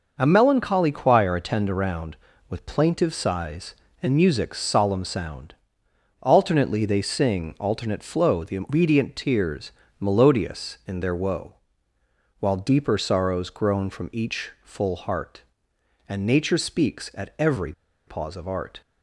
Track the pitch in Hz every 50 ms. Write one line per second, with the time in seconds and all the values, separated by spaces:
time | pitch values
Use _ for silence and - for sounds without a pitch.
0 | _ _ _ - 131 143 180 185 240 277 285 254 - - 202 185 175 151 143 -
1 | - 131 123 113 104 90 90 87 - - 117 107 104 98 95 92 98 95 87 82
2 | 82 80 78 _ _ _ _ _ _ _ - - _ - - - 151 165 170 -
3 | 180 165 - - - 104 87 87 85 78 78 90 - - - _ _ _ _ _
4 | - 120 135 151 180 190 147 107 85 - - - - - - 117 104 101 98 95
5 | 92 - - 98 85 80 76 64 78 82 - _ _ _ _ _ _ _ _ _
6 | _ _ _ _ - 127 151 190 190 - 165 147 127 - - 104 110 98 104 101
7 | 101 - - - 147 123 101 90 82 78 - _ - 98 110 - 113 110 104 -
8 | - - - 151 175 160 104 85 82 - 98 95 95 - 131 160 175 156 151 143
9 | 123 - - - - 143 127 107 92 80 73 67 - - _ _ _ _ _ _
10 | 98 101 98 107 127 147 143 113 80 73 - - - - - _ _ - 95 90
11 | 90 92 87 87 92 95 92 - - - _ _ _ _ _ _ _ _ _ _
12 | _ _ _ _ _ _ _ _ - 98 98 92 98 - 135 143 139 - 110 98
13 | - - 101 92 92 92 92 90 90 - _ - 107 104 101 98 95 95 - -
14 | - - - 113 110 110 - - - - - _ _ - - - 104 95 90 -
15 | - - 95 82 - - _ - _ _ _ _ _ _ _ _ _ _ _ _
16 | _ - 101 101 98 110 127 151 147 - 180 160 - - _ 180 151 107 - -
17 | - - - - 98 - _ - 151 160 135 104 85 73 - _ _ _ _ _
18 | _ _ - - 78 78 92 92 80 95 95 90 67 - - - _ _ _ _